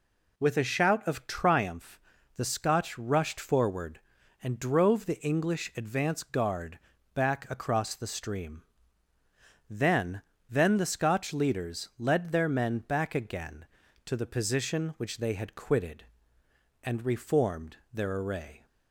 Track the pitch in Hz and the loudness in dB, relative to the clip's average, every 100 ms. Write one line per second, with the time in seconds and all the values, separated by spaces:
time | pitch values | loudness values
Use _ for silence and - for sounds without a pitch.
0 | _ _ _ _ 143 147 131 - 180 220 | _ _ _ _ 2 2 0 2 4 4
1 | 170 139 - - 185 160 95 85 - - | 0 -4 -8 0 4 4 2 -6 -14 -20
2 | _ _ _ - 123 - 156 160 - - | _ _ _ -6 -4 -2 2 2 0 -10
3 | 117 147 160 - - 135 113 92 82 78 | 0 2 2 -6 0 4 4 0 -8 -10
4 | _ _ _ _ 131 120 127 151 190 226 | _ _ _ _ -6 -4 0 4 6 4
5 | 185 151 147 160 160 165 - - 110 131 | 0 -4 0 0 0 -4 -6 -8 -4 -2
6 | 151 160 - 135 107 90 82 - _ _ | 0 -2 -2 0 0 0 -6 -14 _ _
7 | _ - 131 139 - 127 - 113 107 - | _ 0 0 0 -6 -8 0 0 0 -6
8 | 113 - - 98 80 78 _ _ _ _ | -8 -8 -6 -6 -6 -12 _ _ _ _
9 | _ _ _ _ - _ _ 104 147 160 | _ _ _ _ -20 _ _ 0 2 4
10 | 87 98 _ _ _ 120 175 208 180 - | 0 -8 _ _ _ 2 4 4 2 0
11 | 156 190 - 147 143 98 85 82 - - | 2 2 -2 0 0 0 -4 -8 -12 -4
12 | 120 170 175 165 160 131 120 117 - 143 | 2 2 2 0 2 2 2 0 0 -2
13 | 160 143 107 95 80 78 82 _ _ _ | 0 -4 -4 -8 -8 -14 -20 _ _ _
14 | - 120 117 123 101 131 - 160 160 - | -6 -4 -2 -2 0 -2 0 -2 -4 -6
15 | 113 - 117 98 110 - - 135 85 76 | -8 -4 -4 -4 -6 -10 0 0 0 -12
16 | - _ _ _ _ _ _ _ 127 117 | -20 _ _ _ _ _ _ _ -4 -2
17 | 123 117 - 156 113 82 78 - _ 110 | 0 -2 2 4 4 -2 -10 -16 _ -4
18 | 101 95 98 92 76 - _ _ _ | -2 -2 -2 -4 -8 -18 _ _ _